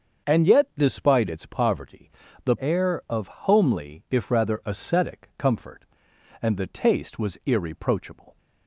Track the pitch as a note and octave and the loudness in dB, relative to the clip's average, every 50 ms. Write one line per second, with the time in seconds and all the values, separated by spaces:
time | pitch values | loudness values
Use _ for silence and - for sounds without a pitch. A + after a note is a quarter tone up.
0 | _ _ _ _ _ - D3+ E3+ E3 E3 A3+ C#4 C#4+ _ _ C#3+ D3 C3+ - - | _ _ _ _ _ 0 2 2 4 6 4 4 4 _ _ 0 0 0 0 2
1 | _ D3 C#3 B2+ A2 F2 E2 E2 - - - - A#2+ A2+ G2 C#2+ C#2+ _ - - | _ 2 4 4 2 -2 -4 -8 -12 -12 -4 -2 0 0 0 -2 -6 _ -18 -20
2 | - _ _ _ - - - - _ - A#2+ - B2+ C#3+ E3+ F3+ F#3 F#3 F3 - | -20 _ _ _ -20 -20 -20 -8 _ -2 -2 -2 0 -2 -2 0 0 -2 -4 -4
3 | _ - A#2 A2 G2+ - - - - - G3+ A3 F#3+ C#3 A2 E2 D2 C#2+ D#2 G#2 | _ -6 -4 -4 -4 -8 -14 -6 2 4 4 4 4 4 0 0 -4 -12 -16 -18
4 | _ _ C3 A#2+ - - B2 A2+ A2 G#2 G#2+ - _ G#2+ G2 - - - E3 F3+ | _ _ -2 -2 0 2 0 0 2 0 -2 -4 _ -8 -8 -8 -6 -2 -2 0
5 | E3 - - _ - _ _ - - C3+ A#2 - - C#2 D2 - _ _ _ _ | 0 -2 -8 _ -20 _ _ -2 0 0 0 0 -6 -18 -20 -20 _ _ _ _
6 | _ _ _ _ _ _ - - - A2+ G#2+ F#2 F#2+ - - - - B2 A#2 F#2 | _ _ _ _ _ _ -14 -4 -2 -2 -2 -2 -4 -8 -8 -2 0 0 0 0
7 | - - - - G#2+ G2+ - - _ C#3+ B2 G#2 F2 E2 D#2+ _ - - A2 F#2 | -4 -10 -8 -6 -6 -6 -6 -6 _ -2 0 0 0 -4 -8 _ -2 -2 -2 -2
8 | - - - _ - - _ _ _ _ _ _ _ | -4 -12 -20 _ -20 -20 _ _ _ _ _ _ _